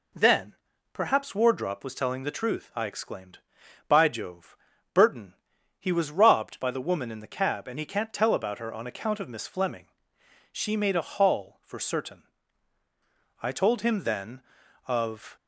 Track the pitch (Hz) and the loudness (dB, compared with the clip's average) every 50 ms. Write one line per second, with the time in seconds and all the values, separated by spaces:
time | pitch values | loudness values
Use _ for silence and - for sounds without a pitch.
0 | _ _ _ 151 185 247 208 120 95 107 - _ _ _ _ _ _ _ _ - | _ _ _ 2 4 4 4 4 -2 -10 -20 _ _ _ _ _ _ _ _ -6
1 | 175 - 262 277 269 - - 196 226 233 208 - 110 98 101 - - 131 - - | -2 0 0 -2 -2 -4 0 4 4 4 4 2 -2 -4 -4 -4 -8 -10 -4 -2
2 | 139 127 127 131 131 143 139 - 226 226 185 - - - _ 117 113 104 - - | -2 -2 -2 -2 -4 -6 -6 -2 -2 -2 -2 -2 -6 -8 _ -6 -6 -4 -6 -10
3 | - - 107 95 92 92 92 - _ _ _ _ - - - - _ _ 151 151 | -10 -10 -10 -12 -12 -16 -20 -20 _ _ _ _ -20 -20 -20 -20 _ _ 6 6
4 | 160 - 120 113 101 90 87 87 - - - _ _ _ _ _ _ _ _ 175 | 6 4 0 -4 -8 -8 -10 -14 -20 -20 -20 _ _ _ _ _ _ _ _ 6
5 | 208 233 165 123 104 90 _ _ _ _ _ _ _ _ _ _ _ 185 175 170 | 6 6 4 -6 -14 -16 _ _ _ _ _ _ _ _ _ _ _ 0 0 0
6 | 160 143 151 175 214 226 160 113 107 - - - 135 127 123 131 131 160 180 156 | 0 -2 4 6 8 8 8 6 2 -8 -8 -4 -4 -4 -4 -4 -2 -2 -2 -2
7 | 127 117 113 110 107 - - - 196 160 113 101 98 127 123 147 156 - - 202 | -2 -6 -8 -10 -12 -14 -4 -2 0 0 0 -4 -6 -10 -8 -8 -10 -4 -4 -4
8 | 220 - - - 214 233 196 135 123 104 104 - 117 113 117 113 117 127 - - | -4 -4 -2 0 2 2 2 2 0 -4 -4 -4 -6 -8 -6 -8 -8 -10 -10 -6
9 | - 220 214 202 185 135 117 107 - - - 185 190 175 113 90 87 _ _ _ | -4 -4 -2 -2 -6 -8 -8 -10 -10 -8 -4 -2 -2 -2 -4 -10 -16 _ _ _
10 | _ _ _ _ _ _ _ _ _ _ _ - - 208 214 208 208 202 185 175 | _ _ _ _ _ _ _ _ _ _ _ -8 -4 -2 0 0 0 0 0 0
11 | - - - - 196 190 139 104 95 95 _ _ _ _ - 113 - - - 156 | -2 -4 2 4 4 4 4 2 -2 -10 _ _ _ _ -8 -6 -4 -2 -2 -4
12 | - - 98 90 _ _ _ _ _ _ _ _ _ _ _ _ _ _ _ _ | -4 -6 -16 -18 _ _ _ _ _ _ _ _ _ _ _ _ _ _ _ _
13 | _ _ _ _ _ _ _ _ - 123 131 - 185 214 240 226 - 233 226 202 | _ _ _ _ _ _ _ _ -6 -6 -2 2 2 2 2 2 0 -2 -2 0
14 | 131 117 107 98 98 107 127 127 _ _ _ _ _ _ _ _ _ - 127 120 | -2 -2 -2 -2 -4 -10 -14 -16 _ _ _ _ _ _ _ _ _ -2 -2 -2
15 | 117 113 113 107 - - - _ _ | -2 -2 -6 -10 -14 -20 -20 _ _